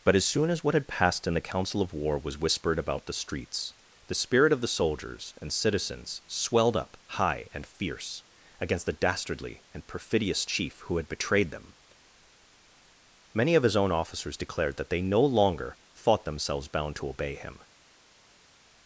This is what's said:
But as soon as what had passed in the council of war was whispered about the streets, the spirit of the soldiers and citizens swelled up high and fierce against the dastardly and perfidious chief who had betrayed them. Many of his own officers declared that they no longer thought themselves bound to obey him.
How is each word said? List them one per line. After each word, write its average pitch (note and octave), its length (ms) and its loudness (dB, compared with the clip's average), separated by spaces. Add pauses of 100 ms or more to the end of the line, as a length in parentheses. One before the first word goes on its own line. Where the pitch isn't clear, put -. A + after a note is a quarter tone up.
But F#2+ 120 6
as F#2+ 100 6
soon D3+ 240 2
as E3+ 140 -2
what D3 100 2
had D3+ 140 2
passed - 400 2
in E2+ 80 0
the D#2+ 60 2
council F#2+ 400 -2
of F#2 120 -2
war D2 240 0
was C#2+ 200 -6
whispered D#2+ 420 0
about C#2+ 260 -4
the D#2+ 80 -8
streets, - 640 -8 (320)
the - 80 -4
spirit D3 380 4
of B2+ 80 0
the A#2+ 60 -2
soldiers D2 720 -2
and D2+ 100 -8
citizens - 760 -4
swelled A#2 500 2
up - 200 -6 (100)
high D2+ 460 -2
and D2+ 140 -8
fierce - 560 -8 (380)
against F2+ 240 -2
the F2+ 80 -2
dastardly E2+ 800 -4
and - 140 -12
perfidious G2 580 -2
chief - 400 -4
who F2 120 -2
had D#2 120 -4
betrayed G2+ 420 2
them. - 240 -16 (1600)
Many C3+ 220 2
of D3 80 6
his G#2+ 140 4
own G2 140 6
officers E2 460 -2
declared D2+ 400 -2
that C#2+ 120 -6
they F2 120 0
no G2 200 4
longer G2+ 560 2 (180)
thought - 300 2
themselves D2 440 -4
bound D2+ 280 -4
to C#2+ 120 -6
obey C#2+ 260 -6
him. - 260 -14 (1200)